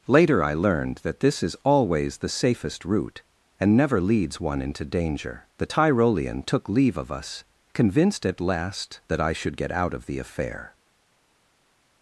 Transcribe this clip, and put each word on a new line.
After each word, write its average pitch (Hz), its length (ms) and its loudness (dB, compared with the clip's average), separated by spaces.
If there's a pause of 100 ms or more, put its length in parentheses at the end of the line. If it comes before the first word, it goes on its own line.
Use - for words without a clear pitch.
Later 139 360 4
I 73 120 0
learned 78 480 0
that 82 160 -6
this - 240 0
is 87 200 -4
always 87 540 2
the 87 120 -6
safest - 560 -2
route, 82 360 -2 (380)
and 104 180 6
never 123 240 2
leads 92 400 0
one 73 180 -4
into 71 240 -6
danger. 73 640 -4 (120)
The - 80 -2
Tyrolean 117 800 2
took - 240 -2
leave 113 280 2
of 67 140 -8
us, - 320 -10 (300)
convinced 147 520 2
at 92 140 -2
last 90 680 -4
that 78 100 0
I 80 140 0
should 73 240 -6
get 69 140 -4
out 85 220 -2
of 64 120 -10
the 67 140 -6
affair. 58 560 -8 (1300)